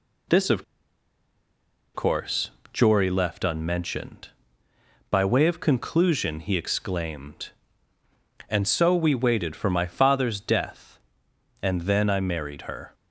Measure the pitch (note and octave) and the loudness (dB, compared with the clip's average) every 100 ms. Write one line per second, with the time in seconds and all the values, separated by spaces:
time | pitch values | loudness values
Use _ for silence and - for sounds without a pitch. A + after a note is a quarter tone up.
0 | _ _ _ F3+ - G2 - _ _ _ | _ _ _ 0 2 -2 -2 _ _ _
1 | _ _ _ _ _ _ _ _ _ - | _ _ _ _ _ _ _ _ _ -2
2 | F#2+ D#2 - - - _ - - A2+ G#2 | 0 0 -4 -8 -8 _ -14 2 4 4
3 | F#2+ F#2 F2 - F2+ D#2+ E2 F2 E2 - | 2 0 -2 -2 -4 -2 -4 -4 -4 -8
4 | - - - _ _ _ _ _ _ _ | -10 -16 -20 _ _ _ _ _ _ _
5 | _ G2 G2 B2 D#3+ E3+ - B2+ - E3 | _ 0 2 4 2 2 0 0 0 0
6 | F3+ D3+ E2+ D#2 D#2 F#2 - - - F2+ | 2 0 -2 -6 -2 -2 -2 -8 -4 -4
7 | E2 D2 C#2+ - - _ _ _ _ _ | -4 -8 -12 -14 -18 _ _ _ _ _
8 | _ _ _ _ - G#2 G2+ - F3 F3+ | _ _ _ _ -4 -2 -2 2 2 4
9 | D#3+ B2+ B2 A2+ E2+ - G2+ F2+ F2 - | 2 2 2 0 -2 -2 0 0 -2 2
10 | C3+ C#3 B2+ G2+ - G#2+ D#2 - - - | 2 4 0 -4 -2 -2 -2 -12 -20 -20
11 | _ _ _ _ _ _ F#2+ F2+ E2+ G2+ | _ _ _ _ _ _ -2 -2 0 0
12 | G#2 G2 F#2+ E2+ D2 D2 - B1+ D2+ _ | 2 0 0 -2 -4 -10 -12 -12 -14 _
13 | _ | _